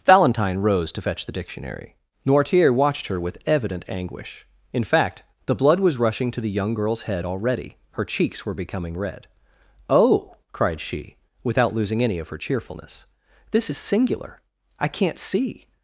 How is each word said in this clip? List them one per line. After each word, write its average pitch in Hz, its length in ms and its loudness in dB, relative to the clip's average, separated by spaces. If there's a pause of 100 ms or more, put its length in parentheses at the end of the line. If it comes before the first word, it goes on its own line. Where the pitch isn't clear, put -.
Valentine 120 540 6
rose 98 340 2
to 101 100 -8
fetch 87 280 -4
the - 60 -10
dictionary. 67 640 -10 (300)
Noirtier 143 480 4
watched 139 340 0
her 95 120 -2
with 87 280 -6
evident 110 400 0
anguish. - 600 -8 (240)
In 120 120 -2
fact, 120 400 0 (240)
the 127 80 2
blood 147 240 4
was 180 180 2
rushing 120 340 0
to 117 100 -6
the 110 100 -4
young 101 240 -2
girl's 107 280 -2
head 90 220 -4
already, 95 540 -4 (160)
her 107 120 -4
cheeks - 400 -4
were 98 100 -4
becoming 85 420 -6
red. - 320 -8 (600)
"Oh," 196 460 4 (160)
cried 87 300 -2
she, - 360 -10 (280)
without 113 300 2
losing 110 280 -2
any 101 160 -2
of 80 120 -10
her 80 80 -10
cheerfulness, - 680 -8 (480)
"this 226 180 0
is 143 80 -4
singular! - 600 -2 (400)
I 156 80 0
can't - 300 -2
see! - 480 -4 (160)